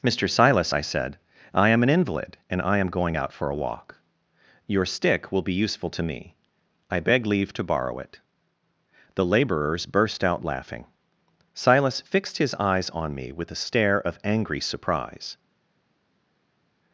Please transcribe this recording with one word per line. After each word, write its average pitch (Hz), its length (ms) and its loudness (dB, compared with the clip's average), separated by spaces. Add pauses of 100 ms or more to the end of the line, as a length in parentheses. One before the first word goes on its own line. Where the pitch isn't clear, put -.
"Mister 113 240 0
Silas," 113 460 4
I 73 100 0
said, 71 360 -4 (360)
"I 101 160 6
am 117 120 4
an 123 80 4
invalid, 143 480 0 (120)
and 90 120 0
I 101 160 2
am 95 100 0
going 87 300 0
out 67 180 -2
for - 160 -4
a 71 60 -2
walk. 65 400 -6 (720)
Your 95 180 2
stick - 460 -2
will 95 100 2
be 90 120 -2
useful 95 380 -2
to - 120 -4
me. 71 320 -8 (560)
I 90 80 -2
beg 113 260 2
leave 101 280 0
to 110 100 -6
borrow 64 360 -2
it." - 200 -16 (960)
The 95 100 0
laborers 87 600 2
burst - 380 0
out 87 200 0
laughing. 64 420 -6 (680)
Silas 127 480 4
fixed - 360 -4
his 139 180 0
eyes 95 360 0
on 78 240 -4
me 65 160 -10
with 82 180 -8
a - 120 -10
stare 101 400 2
of 85 220 -4
angry 104 380 -2
surprise. - 760 -6 (1600)